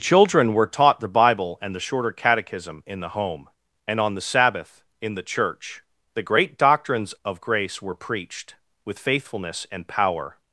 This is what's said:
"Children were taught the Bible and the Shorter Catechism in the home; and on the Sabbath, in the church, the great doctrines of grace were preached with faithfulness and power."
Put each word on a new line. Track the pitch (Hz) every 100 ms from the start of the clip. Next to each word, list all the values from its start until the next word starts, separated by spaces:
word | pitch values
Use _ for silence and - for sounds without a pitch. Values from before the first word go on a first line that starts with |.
"Children | - 180 202 175 120
were | 107
taught | 107 - 143 -
the | 107
Bible | 107 120 104 90 85
and | 101
the | 92
Shorter | - 135 117
Catechism | - 123 113 98 95 85 78 -
in | 98
the | 85
home; | 104 98 78 71 _ _ _ -
and | 110
on | 107
the | 98
Sabbath, | - 131 123 98 80 _ _ _
in | 110
the | 98
church, | - - 98 - - - _ _ _
the | -
great | 95 107 190 -
doctrines | 139 151 - 120 101 -
of | 104 87
grace | - 110 95 -
were | 98
preached | 87 - 110 85 - - _ _ _
with | - 101
faithfulness | - 139 - 107 87 - -
and | 95 85
power." | - 98 85 71 _ _